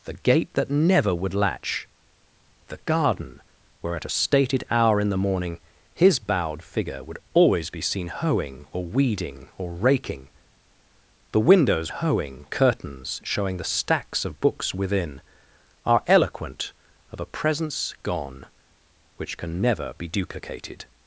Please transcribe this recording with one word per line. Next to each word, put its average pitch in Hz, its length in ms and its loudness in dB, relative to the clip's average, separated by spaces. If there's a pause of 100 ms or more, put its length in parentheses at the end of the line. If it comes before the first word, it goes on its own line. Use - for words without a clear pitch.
The 80 80 -10
gate 131 420 2
that 139 160 0
never 147 420 4
would 90 220 -2
latch, 98 520 -2 (800)
the - 160 -12
garden, 110 540 0 (420)
where 85 140 -2
at 80 100 -8
a - 40 -6
stated - 640 2
hour 113 280 4
in 104 120 2
the 95 60 0
morning 92 420 -2 (340)
his 180 240 6
bowed 82 460 -2
figure 73 400 -6
would 76 160 -12 (160)
always 104 340 6
be 85 120 -8
seen 90 260 -4
hoeing 80 640 -2
or 92 120 -4
weeding 90 680 -2 (100)
or 87 160 -6
raking, 90 540 0 (1040)
the 107 60 4
windows 110 520 6
hoeing 78 640 -2
curtains 78 760 0
showing 95 320 -2
the 87 140 -6
stacks - 560 -4
of 82 160 -6
books - 320 0
within, 92 480 -2 (640)
are 117 200 4
eloquent - 680 0 (360)
of - 120 -8
a - 40 -4
presence 151 760 -4
gone, 71 420 -4 (720)
which - 220 -8
can 85 240 -4
never 78 320 0
be 85 140 -8
duplicated. - 800 -8 (200)